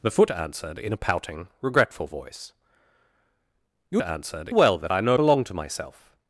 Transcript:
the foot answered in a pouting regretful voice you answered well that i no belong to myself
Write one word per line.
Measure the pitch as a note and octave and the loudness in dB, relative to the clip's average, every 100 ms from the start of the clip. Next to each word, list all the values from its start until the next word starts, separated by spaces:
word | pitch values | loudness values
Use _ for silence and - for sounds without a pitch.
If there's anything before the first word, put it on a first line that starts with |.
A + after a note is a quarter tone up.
the | A2+ | 0
foot | - G#3+ | 4 2
answered | F#2 D#2+ - D#2 D#2+ | 2 -6 -8 -12 -8
in | G#2 | -6
a | G#2+ | -4
pouting | - F2 - D#2 F2+ _ | -2 -2 -4 -12 -14 _
regretful | C3 C3 A#2+ - D2+ | 0 2 2 -2 -8
voice | D2+ B1+ - - _ _ _ _ _ _ _ _ _ _ _ _ _ _ | -8 -12 -18 -20 _ _ _ _ _ _ _ _ _ _ _ _ _ _
you | G3+ | -4
answered | E2+ D#2 - D#2+ D#2 | -2 -6 -8 -10 -2
well | A3 C3+ F2 | 4 6 4
that | D#2 | 0
i | F#2 | 0
no | A#2 | 4
belong | B2+ D3+ C#3+ | 4 4 4
to | A#2+ | 0
myself | E2+ D2+ - C2+ _ _ _ | -6 -8 -10 -12 _ _ _